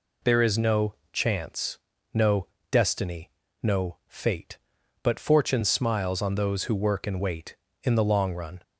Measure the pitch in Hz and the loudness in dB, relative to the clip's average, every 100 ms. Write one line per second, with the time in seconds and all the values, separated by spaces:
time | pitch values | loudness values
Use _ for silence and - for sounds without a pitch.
0 | _ _ - 120 117 104 113 107 107 _ | _ _ 2 4 4 2 2 2 0 _
1 | _ - 120 98 80 - - - _ _ | _ -4 -2 -2 -6 -8 -10 -10 _ _
2 | _ 113 107 104 - _ _ 123 107 - | _ 2 2 2 -2 _ _ 2 2 -2
3 | 95 85 82 _ _ _ 110 98 92 - | -6 -6 -14 _ _ _ 0 0 -2 -8
4 | _ - 117 85 - - _ _ _ _ | _ -4 -2 -2 -8 -20 _ _ _ _
5 | - 113 - 151 - 120 107 - 120 107 | -2 -2 2 2 4 0 0 -2 -2 -2
6 | 95 92 101 98 101 101 - 101 104 101 | -2 -2 -2 0 -2 -2 -4 -2 0 -2
7 | - 92 95 82 - - _ _ 127 117 | -4 -4 -4 -4 -12 -20 _ _ 0 2
8 | 104 104 95 87 80 87 _ | 2 2 0 -4 -8 -12 _